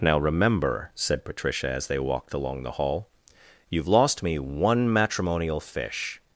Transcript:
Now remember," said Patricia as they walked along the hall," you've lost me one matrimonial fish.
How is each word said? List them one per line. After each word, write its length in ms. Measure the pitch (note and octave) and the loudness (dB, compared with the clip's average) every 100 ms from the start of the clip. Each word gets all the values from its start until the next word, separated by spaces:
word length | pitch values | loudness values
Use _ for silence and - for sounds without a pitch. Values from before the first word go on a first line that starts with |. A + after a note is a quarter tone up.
Now 140 | E2 D2+ | 4 4
remember," 720 | D2 E2 A2 G2+ C#2 A1 - | 2 2 2 2 0 -2 -8
said 280 | - - D2 | -8 -2 -2
Patricia 460 | - - C#2 - C2+ | -4 -6 -4 -2 -4
as 160 | C2 | -4
they 140 | - C#2 | -4 -4
walked 340 | C2+ C2 - | -2 -4 -4
along 300 | D2 C2 C2+ | -4 -4 -6
the 180 | B1+ - | -8 -2
hall," 300 | C#2+ D#2+ A2 _ _ _ - - _ | -2 -2 -6 _ _ _ -20 -20 _
you've 180 | E2 D#2 | -4 4
lost 360 | G#2+ C#3+ - | 4 4 2
me 160 | F2+ D#2 | -2 -2
one 520 | C2+ C#2+ G2 A#2 A#2+ | -4 0 2 4 4
matrimonial 680 | A2 G#2+ - F2+ E2+ E2 D#2 | 2 2 0 0 0 0 -4
fish. 640 | - - A1+ - - - _ | -6 -8 -6 -6 -8 -10 _